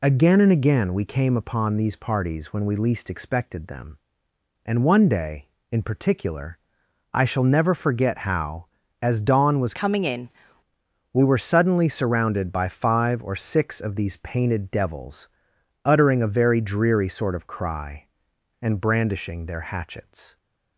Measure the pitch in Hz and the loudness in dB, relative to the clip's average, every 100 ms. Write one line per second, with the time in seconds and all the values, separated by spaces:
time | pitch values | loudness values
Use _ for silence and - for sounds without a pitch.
0 | 139 135 165 196 202 170 139 139 92 92 | 2 4 6 6 6 6 4 4 2 -2
1 | 101 135 131 120 - 113 110 107 110 - | -2 0 0 0 -2 -2 0 0 -2 -4
2 | - 107 87 80 76 104 104 101 117 117 | -4 -2 -2 -6 -6 -4 -2 0 0 -2
3 | - 90 - 123 - 85 80 67 64 73 | -4 -10 -4 -4 -4 -12 -10 -14 -14 -18
4 | _ _ _ _ _ _ - 117 139 208 | _ _ _ _ _ _ -4 0 4 4
5 | 202 98 78 76 _ _ _ 117 107 107 | 4 2 -4 -10 _ _ _ -4 -4 -4
6 | - 196 95 76 73 - _ _ _ _ | -2 -2 -4 -6 -10 -14 _ _ _ _
7 | _ - 131 139 127 147 165 175 151 120 | _ -2 0 2 2 4 2 0 -2 0
8 | 127 - 101 87 76 82 - _ _ _ | -2 -2 -4 -4 -4 -8 -14 _ _ _
9 | 120 113 107 131 143 143 123 - 202 202 | -2 0 2 2 4 2 -2 -2 -2 -2
10 | 165 123 123 _ _ _ _ _ _ _ | -2 -6 -10 _ _ _ _ _ _ _
11 | _ 127 135 131 - 170 175 175 165 - | _ 2 4 2 4 2 4 2 0 0
12 | 123 117 113 101 92 92 90 - 117 113 | 0 2 0 0 -2 -2 -2 -2 0 2
13 | 120 120 117 98 - 160 - - 107 101 | 0 -2 -6 -6 0 0 -2 -6 -6 -2
14 | 101 - - 123 123 113 98 104 92 76 | -4 -4 -6 -2 0 0 -2 -2 -2 -4
15 | 64 - - _ _ _ _ _ 135 151 | -12 -14 -16 _ _ _ _ _ 2 6
16 | 147 127 110 110 120 117 104 101 117 110 | 6 4 2 2 4 2 0 0 2 2
17 | 95 - 101 90 - - 85 78 73 73 | 0 -2 -4 -4 -8 -8 -6 -6 -10 -14
18 | _ _ _ _ _ _ 113 107 110 113 | _ _ _ _ _ _ -2 0 0 0
19 | 110 95 - 85 82 82 - 95 - - | 0 -2 -6 -8 -8 -8 -8 -8 -10 -14
20 | _ - - _ _ _ _ | _ -14 -14 _ _ _ _